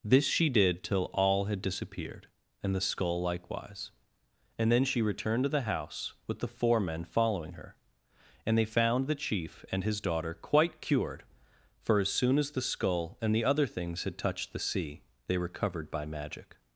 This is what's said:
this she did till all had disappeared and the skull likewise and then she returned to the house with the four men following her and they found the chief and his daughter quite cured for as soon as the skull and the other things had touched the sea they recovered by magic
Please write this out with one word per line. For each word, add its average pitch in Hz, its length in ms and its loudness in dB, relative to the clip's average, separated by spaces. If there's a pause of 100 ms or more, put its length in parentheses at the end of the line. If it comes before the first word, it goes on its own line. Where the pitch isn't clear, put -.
this 127 220 6
she 165 240 2
did 95 340 4
till 95 300 0
all 98 320 2
had 101 160 -2
disappeared - 640 -6 (360)
and 98 120 0
the 92 60 0
skull 87 400 0
likewise - 720 -6 (680)
and 113 140 2
then 120 120 4
she 127 180 0
returned 110 420 0
to 139 60 0
the 143 140 -2
house 85 500 -6 (120)
with 107 140 -6
the - 80 -2
four 117 320 2
men 82 260 -2
following 95 480 0
her - 240 -14 (680)
and 113 140 2
they 113 160 0
found 117 320 2
the 147 100 0
chief - 560 -4
and 95 120 0
his 104 180 0
daughter 82 320 0
quite - 480 0
cured 80 420 0 (560)
for 107 200 4
as 95 140 0
soon 131 260 4
as 143 120 -2
the 131 100 -4
skull 87 600 -2
and 107 140 2
the 113 80 2
other 139 240 2
things 87 360 -4
had 92 140 -4
touched - 360 -4
the - 60 -4
sea 78 440 -4 (240)
they 92 120 0
recovered 87 520 -4
by 76 120 -4
magic 76 540 -8 (180)